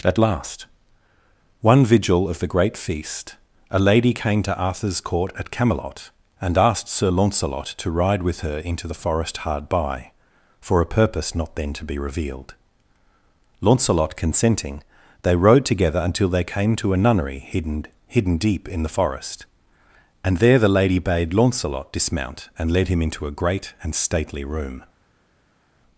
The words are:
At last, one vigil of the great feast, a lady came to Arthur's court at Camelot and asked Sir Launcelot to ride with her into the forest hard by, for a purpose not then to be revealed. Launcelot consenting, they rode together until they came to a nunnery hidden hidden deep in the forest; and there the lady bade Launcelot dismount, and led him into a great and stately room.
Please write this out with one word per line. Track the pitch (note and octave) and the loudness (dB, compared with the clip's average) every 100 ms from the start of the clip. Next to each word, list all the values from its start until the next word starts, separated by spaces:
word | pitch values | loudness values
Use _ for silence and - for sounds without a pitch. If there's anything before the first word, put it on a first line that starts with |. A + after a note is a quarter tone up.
At | F#2+ F2+ | 2 2
last, | A2 D#2+ - - - _ _ _ _ _ _ _ _ _ | 2 0 -8 -16 -20 _ _ _ _ _ _ _ _ _
one | A2 C3 | 4 6
vigil | A#2+ A2+ F#2+ F2 F#2 | 6 4 4 2 2
of | E2+ | -4
the | E2+ | -2
great | F#2 G2 | 2 0
feast, | - - D#2 - - - - _ _ _ | -2 -6 -6 -8 -12 -14 -20 _ _ _
a | F#2+ | 2
lady | G2 A2+ B2 | 6 6 4
came | A#2 A2 G#2 | 0 -2 0
to | G2 F2+ | -2 -2
Arthur's | F#2 F#2 G#2 F2 | -4 -2 -4 -6
court | - F2 F#2 - | -4 -2 -2 -6
at | - | -10
Camelot | - B2 D#2 C#2 - - _ _ _ | -2 0 0 -4 -14 -20 _ _ _
and | F#2 E2+ | 0 4
asked | A2+ - - | 4 2 -6
Sir | - G2 | -2 0
Launcelot | F2+ G2+ - D2+ C2+ - - | 2 2 0 -4 -6 -10 -8
to | - | -4
ride | E2 F#2 G2+ | 0 0 0
with | F2 E2+ | -2 -4
her | D#2+ D2+ | -6 -6
into | E2 E2+ E2 | -4 -6 -6
the | |
forest | D#2+ F2 D#2+ D#2+ - | -6 -2 -2 -4 -6
hard | E2 D2 D2 | -6 -6 -2
by, | F2+ D2 C2 - _ _ _ _ _ | -2 -2 -6 -12 _ _ _ _ _
for | - F2+ | 0 2
a | E2+ | 2
purpose | - A2 D#2+ - | 2 2 0 -6
not | E2+ D#2 | -6 -6
then | - D2 | -6 -6
to | C#2+ | -8
be | D2+ C#2+ | -8 -8
revealed. | C#2 C#2 D2 C2 C2 - _ _ _ _ _ _ _ _ _ _ | -6 -6 -6 -8 -16 -20 _ _ _ _ _ _ _ _ _ _
Launcelot | F#2+ B2+ - F2 D#2 | 2 4 4 0 0
consenting, | - E2+ - A#2 G#2+ C#2+ C#2+ _ _ _ _ | -2 -2 0 0 0 -4 -12 _ _ _ _
they | F2+ | 0
rode | F2+ G2 C3 | 4 6 6
together | C3+ F#2 E2+ E2 | 4 2 2 2
until | F2 - F#2+ | -2 0 0
they | F2+ | 0
came | F2 G2+ G#2 | -2 -2 -2
to | A2+ G#2 | 0 0
a | F#2 | 2
nunnery | A#2 G#2 C#2 C2+ | 4 2 -2 -8
hidden | - F#2+ D#2 D2+ - _ _ | -6 -6 -4 -6 -8 _ _
hidden | B2 F#2 E2 | -2 0 0
deep | G#2+ F#2+ - | 0 -2 -4
in | E2+ | -6
the | D#2+ | -4
forest; | - E2+ C2 - - - _ _ _ _ _ _ _ | 0 -2 -2 -12 -16 -20 _ _ _ _ _ _ _
and | F#2 F2 | -2 4
there | A#2 B2+ | 6 6
the | G#2+ | 6
lady | G2 F#2+ F#2 | 4 4 2
bade | F2+ E2+ E2 | 0 -2 0
Launcelot | F#2 B2 - D#2+ C2+ - | 2 2 2 -6 -6 -8
dismount, | D2 - D#2 B1+ - - - | -6 -4 -4 -6 -12 -18 -6
and | D#2+ | 0
led | E2+ F2+ | 0 2
him | F2 | 0
into | D#2+ - D2 | 0 -4 -10
a | |
great | D2 F2 F#2+ - - | -4 -2 -2 -8 -10
and | D#2+ | -8
stately | - - E2+ D2 D2 | -6 -2 -2 -4 -8
room. | C#2 D#2 C#2 B1+ - _ _ _ _ _ _ _ _ _ _ | -8 -6 -8 -12 -18 _ _ _ _ _ _ _ _ _ _